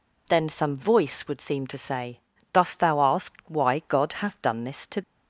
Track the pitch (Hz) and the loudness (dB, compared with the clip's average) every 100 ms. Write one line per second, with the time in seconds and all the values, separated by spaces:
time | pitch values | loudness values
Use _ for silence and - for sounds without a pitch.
0 | _ _ _ 170 156 - 151 139 151 226 | _ _ _ 0 0 -2 -4 -2 2 2
1 | 147 - - 143 - 139 131 131 - 131 | 2 -2 -4 -8 -4 -4 -4 -10 -6 -6
2 | 123 120 _ _ _ 185 175 - 170 147 | -6 -14 _ _ _ 2 2 2 2 4
3 | 139 170 - - - 151 127 139 _ 139 | 4 2 -2 -14 -6 0 0 0 _ 0
4 | 151 - 208 - 131 113 120 143 - - | 0 -2 -6 -2 -4 -2 -6 -8 -6 -8
5 | 185 _ | -8 _